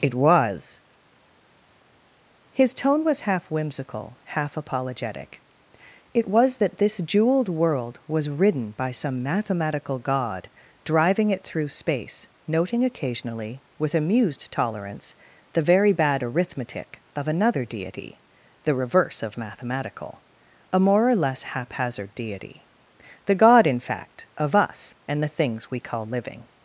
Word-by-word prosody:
It 140 Hz, -4 st, +1 dB
was" 155 Hz, +7 st, +3 dB, 1.7 s
his 260 Hz, -3 st, +4 dB
tone 285 Hz, +3 st, +2 dB
was 295 Hz, -3 st, +2 dB
half 190 Hz, -6 st, -2 dB
whimsical, 135 Hz, -6 st, -5 dB
half 150 Hz, 0 st, -4 dB
apologetic 130 Hz, -5 st, -6 dB, 0.7 s
"it 230 Hz, -2 st, +2 dB
was 245 Hz, +6 st, +4 dB
that 205 Hz, -6 st, 0 dB
this 210 Hz, 0 st, +3 dB
jeweled 215 Hz, +8 st, +3 dB
world 155 Hz, -8 st, -1 dB
was 155 Hz, -1 st, -1 dB
ridden 145 Hz, -, +1 dB
by 130 Hz, +4 st, -5 dB
some 130 Hz, -1 st, -2 dB
mathematical 155 Hz, -4 st, -2 dB
god, 120 Hz, -8 st, -2 dB, 0.4 s
driving 185 Hz, +7 st, +3 dB
it 190 Hz, -1 st, -2 dB
through 155 Hz, -5 st, -3 dB
space, 140 Hz, -, -2 dB, 0.2 s
noting 175 Hz, +10 st, +1 dB
occasionally 120 Hz, -, -5 dB, 0.2 s
with 155 Hz, -1 st, -2 dB
amused 170 Hz, -, +1 dB
tolerance 105 Hz, -4 st, -3 dB, 0.4 s
the 165 Hz, -, +2 dB
very 190 Hz, +6 st, +5 dB
bad 145 Hz, -6 st, +2 dB
arithmetic 130 Hz, 0 st, -4 dB
of 145 Hz, +1 st, -5 dB
another 170 Hz, -, +1 dB
Deity 105 Hz, -4 st, -10 dB, 0.5 s
the 150 Hz, -3 st, +2 dB
reverse 130 Hz, +4 st, +2 dB
of 110 Hz, +1 st, -7 dB
mathematical 120 Hz, +4 st, -8 dB, 0.5 s
a 185 Hz, -, +4 dB
more 200 Hz, +6 st, +5 dB
or 250 Hz, -, +4 dB
less 135 Hz, -8 st, 0 dB
haphazard 120 Hz, -5 st, -4 dB
Deity, 110 Hz, -6 st, -10 dB, 0.6 s
the 200 Hz, 0 st, +3 dB
god, 230 Hz, +3 st, +9 dB
in 125 Hz, -5 st, +2 dB
fact, -, -, -8 dB
of 150 Hz, -1 st, -1 dB
us 205 Hz, -, +3 dB
and 145 Hz, +1 st, -1 dB
the 150 Hz, 0 st, -4 dB
things 125 Hz, -7 st, -2 dB
we 125 Hz, -, -4 dB
call 115 Hz, -2 st, -6 dB
living. 120 Hz, 0 st, -7 dB
150 Hz, 135 wpm, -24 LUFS, 125-195 Hz, 1.7 s, god